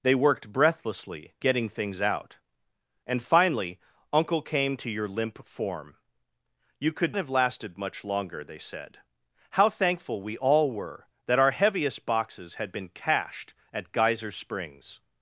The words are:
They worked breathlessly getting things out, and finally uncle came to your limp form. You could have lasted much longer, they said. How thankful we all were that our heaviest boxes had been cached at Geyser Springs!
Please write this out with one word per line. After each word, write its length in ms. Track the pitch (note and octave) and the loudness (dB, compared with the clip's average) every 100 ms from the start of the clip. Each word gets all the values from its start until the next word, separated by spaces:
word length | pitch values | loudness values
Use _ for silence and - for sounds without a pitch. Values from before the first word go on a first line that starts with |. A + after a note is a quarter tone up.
They 120 | C3 | 4
worked 360 | C3 C#3+ B2+ A2 | 6 4 4 -4
breathlessly 800 | A2 D#3 - A2+ G2+ - E2 D#2+ _ | 4 4 4 -6 -6 -8 -10 -12 _
getting 300 | C3 B2 A2+ | 0 2 -2
things 320 | - G#2 F#2 | -4 -6 0
out, 360 | G2+ E2+ - - _ _ _ _ _ _ | 0 -2 -6 -20 _ _ _ _ _ _
and 180 | - B2+ | -4 -4
finally 560 | - E3 F#3 B2 F2+ F2+ _ _ _ | 4 4 4 0 -4 -8 _ _ _
uncle 280 | D3+ E3 E3 | 0 2 -2
came 360 | - C#3+ C#3 C3+ | 0 -2 0 -2
to 120 | A#2+ | -6
your 180 | G#2+ G#2 | -4 -4
limp 360 | G2 A2+ - | -2 -4 -8
form. 520 | - - G#2 E2+ D2 _ _ _ _ _ _ _ _ _ | -18 -6 -4 -4 -10 _ _ _ _ _ _ _ _ _
You 140 | D3+ | -4
could 240 | D#3 E3 G3+ | 0 0 0
have 140 | C#3+ | 0
lasted 480 | C3 B2+ - G#2+ F2+ | 2 2 0 -10 -6
much 260 | G2 - | -6 -6
longer, 400 | G2+ G2+ F#2+ E2 | -2 -2 -2 -8
they 140 | D2+ D#2 | -12 -14
said. 420 | - D#2+ D2 - _ _ _ _ _ | -12 -12 -14 -18 _ _ _ _ _
How 180 | - G#3+ | 4 4
thankful 520 | - F3+ F3+ - G#2+ | 4 0 0 -6 -6
we 160 | G2+ A2 | -6 -2
all 340 | C3 D3+ D3 | 4 4 4
were 360 | G#2+ F2 D2+ _ _ - | -2 -8 -10 _ _ 0
that 140 | B2 | 4
our 120 | C3+ | 4
heaviest 540 | B2+ G#3 F#3+ C#3+ - - | 4 2 2 -4 -4 -2
boxes 500 | A2+ A2 - F2 - | 0 -2 -10 -14 -8
had 160 | G#2 | -8
been 180 | G#2 F#2 | -6 -10
cached 640 | - - D3 D#2+ - - _ _ | -6 0 0 0 -12 -16 _ _
at 200 | A2 F#2 | -10 -4
Geyser 400 | A#2+ A2+ A2+ A2 | 2 2 2 -6
Springs! 680 | - - G2+ E2 C#2 - - _ _ | -10 -8 -8 -8 -14 -20 -20 _ _